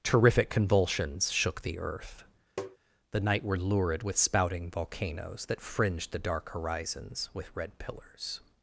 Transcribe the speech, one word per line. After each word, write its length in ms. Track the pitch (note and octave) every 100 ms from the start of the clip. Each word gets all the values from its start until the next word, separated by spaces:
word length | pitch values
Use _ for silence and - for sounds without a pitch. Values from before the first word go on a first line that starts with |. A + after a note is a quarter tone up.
Terrific 460 | - A#2+ A#2 A#2+ A2
convulsions 800 | - G2 G2+ F2+ - D#2 D#2 -
shook 300 | - - -
the 180 | F2+ E2+
earth; 440 | E2+ - - - - _ _ - - - _ _ _
the 100 | G#2+
night 240 | G#2 G2+
were 140 | G#2 F#2+
lurid 440 | F#2 G2+ F2+ D#2+
with 140 | G2+ -
spouting 540 | - G#2 F2+ F2 E2+
volcanoes 760 | F2 E2 - F2 D#2+ E2+ - -
that 140 | -
fringed 520 | - - G#2+ E2+ -
the 60 | E2+
dark 320 | F2+ D#2+ -
horizons 800 | F2 D#2+ E2 D#2+ C#2+ - - -
with 180 | - -
red 240 | - E2 -
pillars. 600 | - - - - - - - _